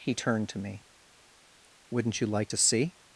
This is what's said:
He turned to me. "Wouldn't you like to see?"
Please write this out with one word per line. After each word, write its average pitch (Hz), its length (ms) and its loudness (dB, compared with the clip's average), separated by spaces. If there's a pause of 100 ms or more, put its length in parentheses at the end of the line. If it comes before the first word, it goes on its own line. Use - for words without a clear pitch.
He 127 120 -2
turned 110 340 0
to - 80 -10
me. 101 300 -8 (1040)
"Wouldn't 117 300 0
you 120 40 2
like 107 240 0
to - 100 -6
see?" 127 400 2 (180)